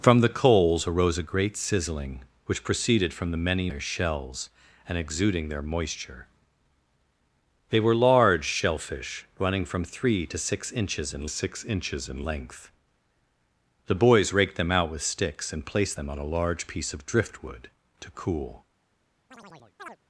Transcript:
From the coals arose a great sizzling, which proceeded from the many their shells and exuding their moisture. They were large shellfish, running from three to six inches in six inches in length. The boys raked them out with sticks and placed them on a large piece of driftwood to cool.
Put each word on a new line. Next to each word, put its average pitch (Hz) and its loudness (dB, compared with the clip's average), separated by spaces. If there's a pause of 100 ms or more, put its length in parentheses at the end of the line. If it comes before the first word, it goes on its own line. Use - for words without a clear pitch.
From 120 8
the 117 4
coals 87 4
arose 87 2
a 85 -6
great 98 -2
sizzling, 73 -4 (240)
which - -4
proceeded 98 0
from 87 -6
the 82 -4
many 90 -2
their 73 -6
shells 71 -4 (400)
and 90 -4
exuding 82 -2
their 73 -6
moisture. 76 -6 (1400)
They 110 4
were 113 4
large 117 6
shellfish, - -4 (100)
running 95 0
from 92 -4
three 101 -2
to - -8
six - -6
inches 87 -4
in 73 -8
six - -6
inches 82 -4
in 69 -8
length. - -8 (1160)
The 95 0
boys 117 6
raked 95 2
them 87 0
out 87 2
with 80 -8
sticks - -4
and 80 -8
placed - -2
them 73 -8
on 73 -8
a 73 -6
large 85 -2
piece - -8
of - -14
driftwood - -4 (300)
to - -16
cool. 71 -6 (1400)